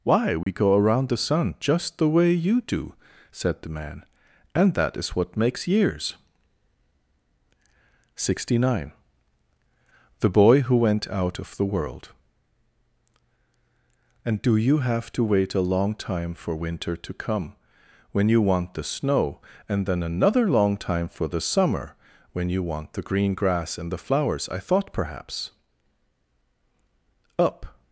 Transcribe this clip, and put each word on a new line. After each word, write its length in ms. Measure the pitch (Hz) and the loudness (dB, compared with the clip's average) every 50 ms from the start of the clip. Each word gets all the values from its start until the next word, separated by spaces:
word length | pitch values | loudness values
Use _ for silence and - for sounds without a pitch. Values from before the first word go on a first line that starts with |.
| _ | _
Why, 320 | 117 151 214 240 175 90 | 2 2 2 2 0 -2
we 160 | 82 87 98 | -2 -2 -4
go 240 | 92 - 104 98 98 | -2 2 4 4 6
around 340 | 101 101 107 110 127 135 127 | 6 4 4 2 2 0 -2
the 80 | 120 | -2
sun 360 | 110 - - 147 170 156 98 - _ | -4 -2 -2 0 0 0 -2 -4 _
just 400 | - - 151 175 - - _ - | 0 0 0 0 0 -6 _ 0
the 100 | 165 151 | 0 2
way 220 | 156 170 175 175 | 4 4 4 4
you 300 | 175 175 160 185 226 247 | 2 2 0 0 0 0
do," 340 | - - - 78 - - - _ _ - - - - _ _ | 0 -2 -4 -4 -4 -8 -12 _ _ -20 -20 -20 -20 _ _
said 300 | - - 90 80 - - | -2 -2 -2 -2 -2 -8
the 60 | |
man, 380 | 85 78 78 76 73 80 80 - _ _ _ _ _ _ _ _ _ _ | -10 -8 -8 -8 -10 -12 -16 -18 _ _ _ _ _ _ _ _ _ _
"and 220 | 156 190 196 - | 2 2 4 4
that 200 | 92 80 67 - | 2 0 0 -2
is 200 | - - - - | -6 -8 -4 -2
what 200 | 90 87 - - | -2 -2 -2 -2
makes 320 | 107 110 123 - - - | 0 0 0 -2 -4 -2
years." 500 | 170 185 220 208 120 - - - - - - _ _ _ _ _ _ _ _ _ _ _ _ _ _ _ _ _ _ _ _ _ _ _ _ _ _ _ _ _ _ _ _ _ _ _ _ _ _ _ | 0 2 2 2 0 0 -4 -10 -12 -12 -14 _ _ _ _ _ _ _ _ _ _ _ _ _ _ _ _ _ _ _ _ _ _ _ _ _ _ _ _ _ _ _ _ _ _ _ _ _ _ _
Sixty 420 | - - - 92 - - - 120 | -8 -4 -4 -4 -4 -2 -2 0
nine 340 | 117 123 127 120 92 71 71 - _ _ _ _ _ _ _ _ _ _ _ _ _ _ _ _ _ _ _ _ _ _ _ _ _ | 0 2 0 0 -2 -6 -10 -16 _ _ _ _ _ _ _ _ _ _ _ _ _ _ _ _ _ _ _ _ _ _ _ _ _
THE 100 | - 104 | -2 2
BOY 320 | 92 107 101 110 127 143 | 6 8 8 8 8 6
WHO 140 | 127 120 123 | 4 2 2
WENT 320 | 120 117 107 104 107 - | 4 4 2 2 0 -2
OUT 320 | - 95 98 92 90 - - | -4 -4 -2 -2 -2 -4 -6
OF 180 | 95 - - | -12 -12 -4
THE 80 | - 101 | -4 -4
WORLD" 460 | 98 104 90 76 67 60 - - - - _ _ _ _ _ _ _ _ _ _ _ _ _ _ _ _ _ _ _ _ _ _ _ _ _ _ _ _ _ _ _ _ _ _ _ _ _ _ _ _ _ _ | -2 0 -2 -4 -4 -8 -12 -18 -20 -20 _ _ _ _ _ _ _ _ _ _ _ _ _ _ _ _ _ _ _ _ _ _ _ _ _ _ _ _ _ _ _ _ _ _ _ _ _ _ _ _ _ _
And 140 | 120 110 101 | -4 -4 0
do 160 | - 127 110 | 2 2 2
you 240 | 110 110 127 147 151 | 4 4 2 2 2
have 320 | 127 123 117 117 113 - - | 2 0 -2 -2 -4 -6 -2
to 100 | - 117 | -2 2
wait 320 | 107 104 95 95 92 - | 2 4 2 2 2 0
a 120 | 98 92 | 0 0
long 280 | 90 92 92 98 101 107 | 2 2 2 0 0 -2
time 400 | - - - 95 85 85 85 85 | -6 -6 -6 -4 -4 -4 -6 -8
for 200 | - - - 80 | -8 -6 -6 -4
winter 400 | 78 82 82 85 80 - 87 85 | -4 -4 -6 -6 -6 -4 -6 -6
to 180 | - - - - | -6 -8 -14 -12
come 420 | - - - 107 104 82 71 - _ _ _ _ _ _ _ _ _ _ _ | -10 -6 -4 -4 -4 -4 -8 -12 _ _ _ _ _ _ _ _ _ _ _
when 180 | - 101 101 107 | 0 0 2 4
you 100 | 113 113 | 4 4
want 360 | 107 98 92 90 87 - _ | 4 4 2 2 0 -4 _
the 80 | 78 76 | -10 -8
snow, 580 | - - - - 139 143 127 85 71 73 - _ - - - - | -8 -8 -6 -2 0 0 0 0 -2 -4 -10 _ -20 -20 -20 -6
and 200 | - 104 101 95 | -4 -2 -2 0
then 160 | 98 90 87 85 | 0 -2 -2 -2
another 440 | 82 82 87 123 196 220 254 233 | -2 0 2 0 2 2 2 0
long 300 | 202 139 110 104 101 101 | 2 2 2 2 2 0
time 300 | 98 - - 87 85 85 | -2 -2 -2 -2 -2 -2
for 200 | 82 - - 82 | -4 -4 -6 -6
the 140 | 76 80 82 | -4 -2 -4
summer 540 | - - - 190 190 160 107 71 - - - _ _ _ _ _ _ _ _ | -4 -2 0 0 2 2 0 -4 -6 -10 -16 _ _ _ _ _ _ _ _
when 160 | 90 90 90 | -4 -2 -2
you 120 | 90 95 | -2 -2
want 320 | 90 85 78 76 78 - - | -2 -2 -4 -6 -8 -8 -10
the 80 | 101 | -10
green 320 | 87 - 95 98 101 98 95 | -6 -2 0 0 0 0 0
grass 460 | - 101 95 90 87 82 - - - | 0 0 0 0 0 -2 -6 -8 -8
and 120 | 85 85 | -6 -6
the 120 | 90 85 - | -6 -8 -2
flowers? 440 | - 135 147 147 117 80 71 - - | -2 0 0 0 -2 -2 -4 -6 -8
I 100 | - 92 | -8 -10
thought 340 | - - - 196 190 - - | -2 0 -2 -2 -2 -4 -4
perhaps 600 | - 82 73 76 - - - - - - - _ _ _ _ _ _ _ _ _ _ _ _ _ _ _ _ _ _ _ _ _ _ _ _ _ _ _ _ _ _ _ _ _ _ _ _ _ - | -4 -4 -4 -6 -12 -14 -12 -12 -12 -12 -14 _ _ _ _ _ _ _ _ _ _ _ _ _ _ _ _ _ _ _ _ _ _ _ _ _ _ _ _ _ _ _ _ _ _ _ _ _ 0
up 400 | 175 - - - - - - _ _ _ | 0 0 0 -4 -16 -16 -16 _ _ _